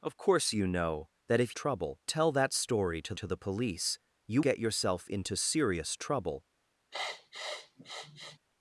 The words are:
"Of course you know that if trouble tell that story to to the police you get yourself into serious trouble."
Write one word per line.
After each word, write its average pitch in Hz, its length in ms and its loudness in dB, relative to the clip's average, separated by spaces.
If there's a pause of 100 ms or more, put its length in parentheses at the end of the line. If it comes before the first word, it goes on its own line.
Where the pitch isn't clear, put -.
"Of 156 140 -6
course 180 340 4
you 104 140 2
know 85 440 0 (180)
that 117 120 4
if 120 140 0
trouble 87 540 -4
tell 156 260 2
that 135 220 2
story 92 500 0
to - 120 -8
to 92 120 -8
the 87 100 0
police 101 600 -2 (280)
you 120 160 2
get 139 180 4
yourself 104 500 0
into 98 280 -4
serious 95 600 0
trouble." 85 500 -4 (2250)